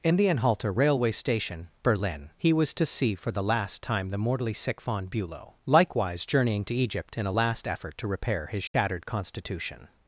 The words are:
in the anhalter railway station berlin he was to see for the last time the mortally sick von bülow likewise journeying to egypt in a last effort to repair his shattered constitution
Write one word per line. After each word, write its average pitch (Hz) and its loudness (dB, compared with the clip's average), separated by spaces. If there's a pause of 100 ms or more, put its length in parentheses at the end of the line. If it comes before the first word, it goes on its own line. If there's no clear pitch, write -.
in 165 6
the 202 6
anhalter 117 2
railway 123 4
station 90 -2 (160)
berlin 92 0
he 165 2
was 156 2
to 160 0
see 113 0
for 101 -4
the 98 -2
last 104 -2
time 98 -2
the 101 -4
mortally 117 -2
sick - -2
von 98 -4
bülow 92 -6 (140)
likewise 120 2
journeying 117 2
to 120 -4
egypt 113 -2
in 101 -2
a 95 0
last 117 0
effort 82 -6
to 113 -6
repair 95 -2
his 101 -4
shattered 95 -2
constitution - -6 (180)